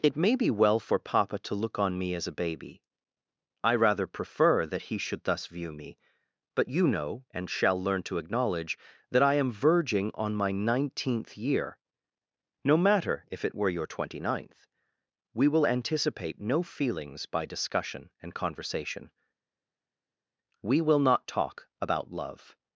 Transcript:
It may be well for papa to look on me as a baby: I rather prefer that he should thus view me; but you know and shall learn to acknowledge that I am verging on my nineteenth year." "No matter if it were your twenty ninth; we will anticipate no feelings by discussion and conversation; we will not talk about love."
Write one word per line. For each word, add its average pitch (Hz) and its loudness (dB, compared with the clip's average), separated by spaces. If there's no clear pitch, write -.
It 143 4
may 185 4
be 240 2
well 107 4
for 104 0
papa 104 0
to - -6
look 104 -4
on 92 0
me 92 -2
as 85 -4
a 82 -8
baby: 85 -6
I 117 2
rather 104 4
prefer 113 2
that 87 -6
he 110 -2
should - -6
thus 87 0
view 85 -8
me; 73 -12
but 127 2
you 165 2
know 95 -2
and 90 -6
shall 95 2
learn 95 0
to 95 -4
acknowledge 87 -2
that 123 4
I 139 4
am 139 0
verging 110 2
on 107 -2
my 101 0
nineteenth 120 -2
year." 107 -2
"No 147 6
matter 175 2
if - -6
it 92 -2
were 98 0
your 85 -2
twenty - -6
ninth; 117 -6
we 123 4
will 147 4
anticipate 117 -2
no 131 0
feelings 80 -4
by 82 -2
discussion - -6
and 85 -10
conversation; - -6
we 131 2
will 151 4
not 127 4
talk - -4
about 85 -2
love." 78 -10